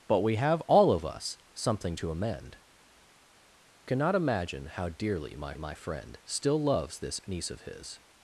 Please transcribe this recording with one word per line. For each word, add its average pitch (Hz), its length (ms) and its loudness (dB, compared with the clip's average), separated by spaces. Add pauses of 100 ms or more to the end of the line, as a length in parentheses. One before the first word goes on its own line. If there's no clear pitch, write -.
But 104 120 6
we 110 160 4
have 151 260 2
all 175 300 8
of 82 140 2
us - 320 -8 (160)
something 101 440 -2
to 82 160 -4
amend. 82 460 -4 (1300)
Cannot 147 300 2
imagine 92 520 0
how 87 220 -4
dearly 82 460 -4
my 71 220 -8
my 76 180 -8
friend - 520 -8
still 151 380 0
loves 120 360 0
this - 300 -8
niece 90 220 -4
of - 120 -10
his. - 380 -14 (220)